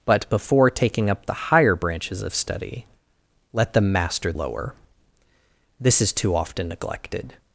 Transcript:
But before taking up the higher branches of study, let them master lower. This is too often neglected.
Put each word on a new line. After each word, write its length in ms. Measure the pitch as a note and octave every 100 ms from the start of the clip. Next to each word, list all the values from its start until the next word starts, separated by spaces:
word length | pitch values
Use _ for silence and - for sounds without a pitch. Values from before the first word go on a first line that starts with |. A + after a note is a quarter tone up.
But 260 | - A2 -
before 420 | G#2+ - C3+ B2+
taking 380 | - A#2 - G#2
up 160 | G2 -
the 60 |
higher 420 | - - D#3+ C3
branches 480 | F2 F2 E2 - F2+
of 120 | -
study, 520 | - - - - - - _ _ _ _ _ _
let 200 | A2+ G#2+
them 180 | - G2+
master 420 | F#2+ E2+ - F2+
lower. 420 | E2 C2+ A1 - - _ _ _ _ _ _ _ _ _ _
This 220 | B2 -
is 100 | G#2+
too 220 | - G2+
often 340 | E2+ D#2+ - E2+
neglected. 680 | D#2+ - - - - B2+ - _